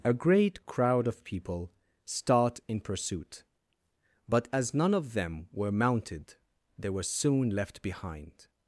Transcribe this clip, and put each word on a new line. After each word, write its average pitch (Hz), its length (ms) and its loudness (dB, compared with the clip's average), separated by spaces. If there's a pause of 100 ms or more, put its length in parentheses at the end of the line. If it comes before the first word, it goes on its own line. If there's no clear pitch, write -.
A 120 100 4
great 190 520 2
crowd 123 420 2
of - 160 -4
people 87 480 -6 (340)
start 120 640 2
in 107 100 -2
pursuit, - 640 -6 (840)
but 117 240 2
as 131 200 0
none 170 200 4
of 147 200 -2
them 85 380 -4
were 101 220 -2
mounted, 110 640 0 (420)
they 101 120 -4
were 95 140 -2
soon 135 460 0
left 101 320 -4
behind. 80 640 -10 (200)